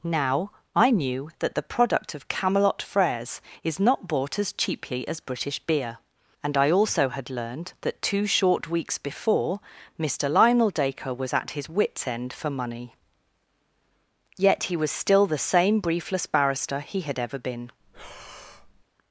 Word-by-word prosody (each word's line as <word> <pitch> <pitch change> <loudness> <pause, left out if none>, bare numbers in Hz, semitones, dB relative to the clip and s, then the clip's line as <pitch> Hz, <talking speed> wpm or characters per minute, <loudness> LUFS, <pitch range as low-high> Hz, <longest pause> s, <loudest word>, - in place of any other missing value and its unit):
Now 160 +2 0 0.2
I 250 - +7
knew 140 - 0
that - - -1
the - - -2
product 240 -8 +1
of 145 - -13
Camelot 200 +1 +2
Frères 160 -12 0 0.2
is 165 +1 -3
not 225 -1 +3
bought 145 +3 -2
as 205 - 0
cheaply 125 -2 -3
as 160 - -4
British 130 +2 -4
beer, 130 -8 -2 0.4
and 145 -1 -1
I 140 +2 +5
also 185 -7 +3
had 135 0 -8
learned 125 +7 -7
that - - -4
two 200 +1 +1
short 190 -3 +3
weeks 170 -1 -2
before 180 +6 -1 0.4
Mister 150 -2 -1
Lionel 230 +8 +6
Dacre 135 -4 -2
was 130 0 -4
at - - -1
his 145 -1 -6
wits' 185 -4 -1
end 125 0 -4
for 150 - -4
money. 120 -3 -6 1.4
Yet 195 -1 +3
he - - +1
was 155 -2 0
still 195 +7 +4
the 155 - -1
same 190 +8 +4
briefless 175 0 -2
barrister 140 0 +1
he 190 +7 -5
had 140 -6 -5
ever 125 +3 -4
been. 120 -1 -7
150 Hz, 155 wpm, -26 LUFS, 130-190 Hz, 1.4 s, I